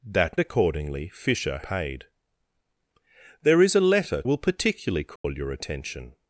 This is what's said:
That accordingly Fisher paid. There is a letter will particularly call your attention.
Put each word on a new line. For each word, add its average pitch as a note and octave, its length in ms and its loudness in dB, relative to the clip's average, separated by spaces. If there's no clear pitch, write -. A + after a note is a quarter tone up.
That F#2+ 380 0
accordingly D2+ 720 0
Fisher D2+ 540 -4
paid. D2+ 440 -8
There D#3+ 200 6
is G3 140 6
a F#3 140 6
letter F#3 320 0
will C#3 160 0
particularly A2+ 680 -2
call - 320 -8
your C#2 160 -4
attention. C2 640 -10